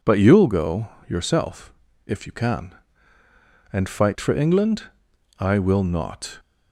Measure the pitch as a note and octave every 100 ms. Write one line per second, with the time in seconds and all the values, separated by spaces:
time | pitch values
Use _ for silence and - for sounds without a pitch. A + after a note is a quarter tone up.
0 | - G2+ G2+ G3+ E3 F2+ E2 F2+ A2 -
1 | - F2 - E3 - - - _ _ _
2 | - G2+ - - A#2 G2 F2+ - _ _
3 | _ _ _ _ _ _ _ G2 F#2+ -
4 | G#2 G2+ - - D3+ F#3 G#3+ G#3+ - _
5 | _ _ _ _ F#2+ G2+ F#2 G2 F#2 E2+
6 | G#1+ - - - _ _ _